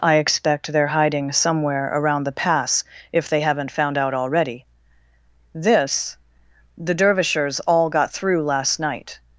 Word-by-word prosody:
"I 160 -2 +5
expect 150 0 +1
they're 150 -1 +2
hiding 150 -2 0
somewhere 145 -2 +1
around 145 -1 0
the 140 - -4
Pass, - - +1 0.3
if 165 -5 -1
they 155 -1 +1
haven't 145 -2 -1
found 145 -2 -1
out 135 -1 -1
already 130 -1 -2 0.9
this 160 - +1 0.6
the 175 +1 -3
Dervishers 170 -7 +2
all 165 -1 +4
got 155 -2 0
through 185 -5 -1
last 140 +1 0
night. 150 -2 -6
150 Hz, 140 wpm, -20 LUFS, 140-165 Hz, 0.9 s, I